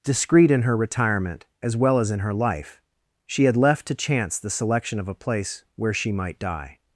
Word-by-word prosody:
Discreet 145 +6 +5
in 130 -4 +4
her 120 -1 +2
retirement 110 -5 -1 0.2
as 115 -1 -3
well 130 +1 +4
as 110 -2 -1
in 105 - -3
her 105 +1 -3
life, 105 -9 -3 0.5
she 140 - +2
had 125 -3 +4
left 140 +4 +3
to 150 - -4
chance 115 - -1
the 105 - -9
selection 115 +1 -2
of 100 - -7
a 100 - -7
place 105 -6 -5
where 110 0 -2
she 110 +2 -2
might 95 -4 -6
die. - - -8
115 Hz, 205 wpm, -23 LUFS, 100-125 Hz, 0.5 s, Discreet